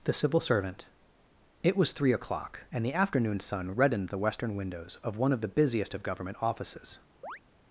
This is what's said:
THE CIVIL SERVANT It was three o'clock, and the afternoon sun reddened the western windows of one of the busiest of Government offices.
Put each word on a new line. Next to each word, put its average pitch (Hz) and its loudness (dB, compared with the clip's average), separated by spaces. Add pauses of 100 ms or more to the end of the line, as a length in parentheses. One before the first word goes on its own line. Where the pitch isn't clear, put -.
THE 131 2
CIVIL 151 2
SERVANT 95 0 (760)
It 180 4
was 185 4
three 135 4
o'clock, - -4
and 117 -2
the 135 -2
afternoon 117 2
sun 92 -4
reddened 110 2
the 98 -4
western 107 -2
windows 90 -6
of 107 -4
one 135 2
of 113 -2
the 107 -2
busiest 117 2
of 101 -8
Government 95 -6
offices. - -4 (720)